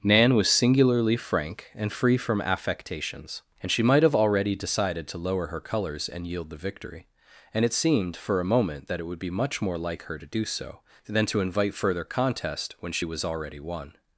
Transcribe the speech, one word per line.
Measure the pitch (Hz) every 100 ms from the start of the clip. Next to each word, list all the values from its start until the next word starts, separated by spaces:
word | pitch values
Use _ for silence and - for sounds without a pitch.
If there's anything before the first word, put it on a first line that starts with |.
Nan | 101 107 120
was | 120 98
singularly | - 123 131 131 120 113
frank, | 117 - 87 76 101 -
and | - 107
free | - 123 123
from | - 104
affectations, | - 92 - 87 - 85 - - 78 - _ _
and | 98
she | -
might | 117 143
have | 151
already | 135 107 101 101
decided | 98 92 - 98 85 76
to | 90
lower | 87 95 85
her | 76
colors | - 110 90 76 -
and | 87
yield | 85 87 80
the |
victory, | 80 92 - - 78 - _ _ - _
and | 110
it | 117
seemed | - 160 135 90 82
for | - 95
a |
moment | 90 120 95 71 -
that | 87
it |
would | 85 85
be | 92
much | 92 139 -
more | 101 85
like | 85 85
her | - 78
to |
do | 73 113
so, | 107 - - - _ _
than | - 107 107
to | 107
invite | 92 95 104
further | - 101 87
contest | - - 131 - 80 73 - -
when | 87
she | 85
was | 82 80
already | 87 80 76 73
won. | 78 85 71 _ _